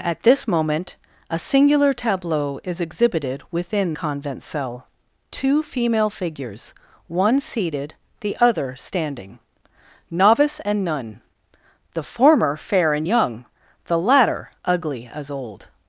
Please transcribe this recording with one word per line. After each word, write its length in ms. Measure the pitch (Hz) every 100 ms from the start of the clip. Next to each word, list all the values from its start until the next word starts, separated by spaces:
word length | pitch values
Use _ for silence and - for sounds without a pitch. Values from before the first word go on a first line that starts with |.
At 200 | 175 165
this 240 | 226 269 -
moment 500 | 170 156 151 185 - _ _ _
a 80 | 170
singular 560 | - 269 285 294 285
tableau 640 | 269 240 190 170 156 143 139
is 180 | 190 175
exhibited 640 | 165 - 233 165 135 139 -
within 420 | 165 - 208 185 156
Convent 480 | 160 143 143 123
cell 420 | - 156 131 123 _ _ _ _ _
two 320 | - 262 294
female 480 | 311 254 240 220 214
figures, 640 | - 175 143 123 104 - - _ _ _
one 320 | 170 202 269
seated, 560 | - - 175 147 147 - _ _
the 160 | 208 -
other 360 | 240 180 135 135
standing 640 | - 175 151 131 98 98 _ _ _ _ _ _ _
novice 480 | 170 196 233 285 -
and 240 | 208 208
nun; 380 | 180 151 113 107 _ _ _ _ _ _ _ -
the 80 |
former 520 | 147 - 269 285 151 151
fair 380 | - 196 165
and 140 | 147 160
young, 400 | 233 143 113 - _ _ _ -
the 120 | 170
latter 540 | 185 277 180 101 - _ -
ugly 440 | 180 165 127 120
as 160 | 151 143
old. 400 | 139 120 98 - _